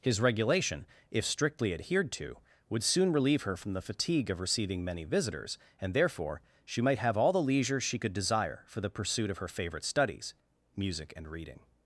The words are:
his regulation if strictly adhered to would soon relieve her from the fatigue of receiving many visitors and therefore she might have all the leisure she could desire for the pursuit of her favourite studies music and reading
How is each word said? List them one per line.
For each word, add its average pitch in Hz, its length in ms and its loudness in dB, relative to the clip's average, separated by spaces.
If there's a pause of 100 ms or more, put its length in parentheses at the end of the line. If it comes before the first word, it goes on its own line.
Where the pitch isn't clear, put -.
his 113 180 2
regulation 113 680 2 (240)
if 107 120 2
strictly 120 520 0
adhered 175 380 -2
to - 260 -8 (300)
would 110 140 0
soon 185 300 4
relieve 143 300 4
her 98 120 0
from 98 180 -6
the 92 100 -4
fatigue 131 480 0
of 87 80 -2
receiving 92 440 -2
many 87 200 -4
visitors 78 560 -4 (200)
and 92 140 -2
therefore 85 480 0 (240)
she - 160 -4
might 131 160 4
have 113 200 0
all 151 140 6
the 185 100 2
leisure 135 380 2
she 117 200 -4
could 104 140 -2
desire 98 540 -2
for - 140 -8
the 101 80 -2
pursuit 104 400 -2
of 98 80 -4
her 92 100 -6
favourite 82 380 -6
studies - 480 0 (420)
music 87 400 -4
and 80 120 -12
reading 78 320 -12 (260)